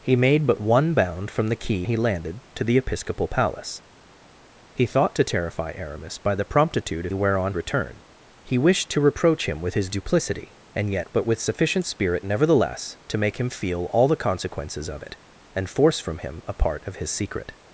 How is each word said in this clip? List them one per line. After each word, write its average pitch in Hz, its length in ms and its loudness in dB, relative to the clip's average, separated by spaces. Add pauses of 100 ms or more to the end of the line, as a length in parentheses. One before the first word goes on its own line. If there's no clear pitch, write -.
He 131 140 4
made 135 320 4
but 120 120 2
one 131 360 4
bound 92 340 0
from 110 180 0
the 113 80 0
quay 95 320 -2
he 113 120 0
landed 98 460 -2 (140)
to - 80 -4
the 117 120 4
episcopal 87 500 0
palace. - 540 -2 (920)
He 123 120 2
thought - 300 2
to 131 80 4
terrify 85 500 -2
Aramis 78 440 -10
by 101 180 0
the 98 80 -2
promptitude 104 640 0
of 90 80 -2
whereon 98 420 0
return; 87 480 -4 (420)
he 127 160 0
wished 165 340 2
to 151 100 2
reproach 147 480 2
him 78 100 -4
with 90 140 -2
his 98 160 0
duplicity, - 640 -2 (180)
and 104 160 -2
yet; 92 240 -4
but 113 140 2
with 113 120 2
sufficient 165 460 0
spirit, 87 380 0
nevertheless, 104 760 2 (100)
to 107 120 -4
make 104 180 0
him 123 140 -2
feel 87 400 -2
all 120 160 6
the 156 100 2
consequences 80 720 -4
of 73 140 -10
it, - 140 -16 (360)
and 95 160 -4
force 156 300 4
from 80 180 -6
him 69 300 -10
a - 60 -8
part 78 340 -2
of 95 80 -10
his - 160 -6
secret. - 420 -6 (200)